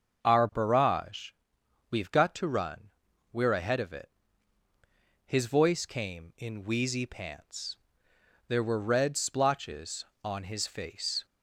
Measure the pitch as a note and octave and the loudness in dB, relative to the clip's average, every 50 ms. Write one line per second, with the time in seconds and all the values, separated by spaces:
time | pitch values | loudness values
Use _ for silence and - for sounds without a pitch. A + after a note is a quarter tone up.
0 | _ _ _ _ - A#2+ A#2 A#2 A#2 A2+ _ A#2 A2 G#2+ A#2 C3 C#3 B2 F2+ E2 | _ _ _ _ 4 6 6 6 6 4 _ -2 2 4 4 6 6 4 2 0
1 | E2+ - G#2+ - - - _ _ _ _ _ _ _ _ _ _ _ _ A#2+ A2+ | -4 -8 -16 -16 -16 -16 _ _ _ _ _ _ _ _ _ _ _ _ -4 -4
2 | F#2+ - - D3 D#3+ F3+ _ - G3 E3 B2+ G#2 F2 D#2 D2+ - - G2+ _ _ | -4 2 4 4 4 4 _ -6 -4 -2 0 -2 -2 -2 -8 -12 -16 -20 _ _
3 | _ _ _ _ _ _ - A#2 B2 B2 G#2+ F2+ E2+ G#2 B2+ B2+ G#2+ F2 E2 - | _ _ _ _ _ _ -4 0 2 2 2 2 0 -2 -2 -2 -4 -6 -8 -12
4 | - _ _ _ _ _ _ _ _ _ _ _ _ _ _ _ _ _ _ _ | -12 _ _ _ _ _ _ _ _ _ _ _ _ _ _ _ _ _ _ _
5 | _ _ _ _ _ _ - C3 B2 A2+ C#3 D3 D#3 E3+ F3 - - - - B2+ | _ _ _ _ _ _ 0 0 0 2 4 4 4 4 2 -2 -6 -8 -8 -8
6 | G#2+ F#2+ F2 E2+ D#2+ E2+ _ _ A#2+ A#2 A2 G#2 F#2+ G#2 A2+ A#2 B2+ B2+ B2 B2+ | -8 -6 -10 -12 -16 -20 _ _ -10 -10 -8 -8 -4 -2 0 0 0 0 -2 -4
7 | B2 - - - F#2+ E2 C#2+ - _ _ - - - - - _ _ _ _ _ | -6 -6 -8 -12 -10 -10 -12 -14 _ _ -14 -12 -12 -12 -12 _ _ _ _ _
8 | _ _ _ _ _ _ _ _ _ _ A#2+ A#2+ A2+ A2+ A2+ G#2+ G2+ G#2+ A#2+ B2 | _ _ _ _ _ _ _ _ _ _ -2 0 0 0 -2 -2 0 2 2 2
9 | C#3 D3 C#3+ - - - - C3 C3+ C3+ C#3 - - - D2+ D2+ D#2+ - - - | 2 0 -2 -4 -6 -4 0 2 2 2 2 0 -6 -12 -12 -12 -10 -12 -12 -12
10 | - _ _ _ - G#2+ G2 G2 F#2 F2+ G#2+ G#2 - - - - F#2+ E2+ - - | -14 _ _ _ -8 -6 -6 -6 -6 -8 -6 -6 -6 -6 -6 -10 -10 -10 -10 -8
11 | - - - - - _ _ _ | -6 -4 -4 -6 -8 _ _ _